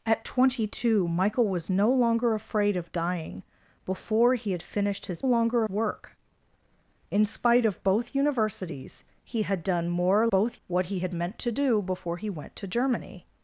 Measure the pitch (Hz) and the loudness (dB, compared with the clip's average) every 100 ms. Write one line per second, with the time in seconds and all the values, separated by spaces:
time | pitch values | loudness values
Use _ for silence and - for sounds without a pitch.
0 | 226 - - - 254 - 214 - 233 220 | 2 0 0 4 4 4 -2 0 2 2
1 | 170 170 202 254 214 180 - 185 214 262 | 2 2 2 2 2 0 0 2 2 4
2 | 233 226 233 220 - 214 208 180 165 170 | 2 2 0 -2 -2 0 2 0 -4 -4
3 | 170 180 160 185 - _ _ _ - 185 | -2 -2 -6 -10 -14 _ _ _ -6 -6
4 | - 220 240 254 208 180 - 208 202 196 | -2 2 4 2 -2 -4 -4 -2 -2 -4
5 | - 170 262 233 233 233 220 196 220 - | -6 -2 0 2 2 0 0 -2 -2 -4
6 | - _ _ _ _ _ _ _ _ _ | -16 _ _ _ _ _ _ _ _ _
7 | _ 202 214 - 240 240 220 185 196 202 | _ 0 0 0 2 4 2 0 0 0
8 | 240 269 294 254 214 - 170 139 135 - | 0 0 0 0 -2 -2 -8 -8 -10 -14
9 | _ _ - 226 165 190 180 175 170 175 | _ _ -6 -2 0 -2 0 0 0 0
10 | 180 202 233 196 233 - - 180 175 190 | 2 2 2 2 0 -4 -2 -2 0 -2
11 | 175 165 175 - 240 226 277 220 185 185 | -2 -2 -4 -4 -4 0 2 2 0 -4
12 | 170 170 208 170 - - 190 233 269 240 | -4 -4 -4 -6 -10 -10 -4 -2 0 -2
13 | - 175 - _ | -6 -14 -18 _